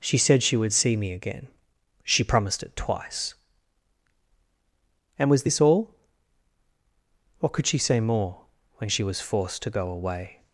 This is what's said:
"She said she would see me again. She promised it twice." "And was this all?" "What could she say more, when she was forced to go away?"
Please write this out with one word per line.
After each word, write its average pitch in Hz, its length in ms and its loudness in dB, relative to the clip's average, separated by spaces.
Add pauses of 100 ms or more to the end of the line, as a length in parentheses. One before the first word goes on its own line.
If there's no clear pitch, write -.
"She - 160 -2
said 131 260 6
she - 140 0
would 110 160 0
see 117 240 2
me 98 160 -4
again. 101 340 -10 (560)
She - 200 0
promised 101 400 0
it - 120 -14
twice." - 600 -6 (1800)
"And 139 120 2
was 139 140 6
this - 200 0
all?" 170 320 4 (1400)
"What 156 140 -2
could - 160 -2
she 151 100 0
say 123 220 2
more, 110 460 -2 (320)
when 104 120 -6
she 110 140 -2
was 95 160 -4
forced - 420 -4
to 120 80 -6
go 92 200 -4
away?" 90 500 -8 (140)